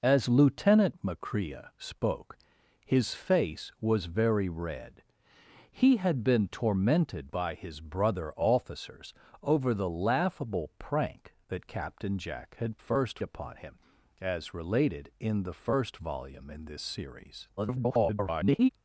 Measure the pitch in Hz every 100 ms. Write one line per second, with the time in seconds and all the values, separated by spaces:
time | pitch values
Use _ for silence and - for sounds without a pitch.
0 | 123 135 120 123 143 139 202 214 190 -
1 | 98 87 - 104 85 64 - _ - -
2 | 110 71 - - _ _ _ _ - 131
3 | 113 - - 185 92 - - _ 110 110
4 | 85 90 113 107 95 82 85 69 58 -
5 | _ _ _ - - - - - 262 233
6 | 180 139 110 120 98 - 110 98 101 170
7 | 165 87 71 90 87 78 90 76 80 90
8 | 107 90 78 - 104 123 - 87 - -
9 | - - - - - 151 131 107 92 82
10 | 101 131 180 - 123 95 76 _ - 151
11 | 120 - - _ _ 92 - 104 78 _
12 | 98 98 87 69 - - 113 110 - 139
13 | 123 - 98 - 78 - 73 - _ _
14 | _ _ 95 87 - 85 82 113 147 78
15 | 73 _ 110 107 92 - - 135 120 -
16 | 80 67 67 71 71 76 78 73 - -
17 | 73 - - - - - 104 127 120 117
18 | 101 104 98 80 98 139 262 _